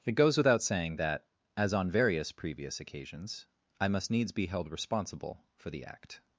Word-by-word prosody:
It 120 - -1
goes 150 +4 +6
without 135 -7 +6
saying 85 -6 0
that, 75 -2 -2 0.3
as 105 0 +2
on 95 -3 +1
various 80 -3 +2
previous - - -8
occasions, 75 - -11 0.3
I 100 - +4
must 100 0 -1
needs 115 -1 +1
be 100 - -1
held 90 -3 -5
responsible 80 - -5
for - - -11
the - - -10
act. - - -16
95 Hz, 180 wpm, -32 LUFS, 80-115 Hz, 0.3 s, goes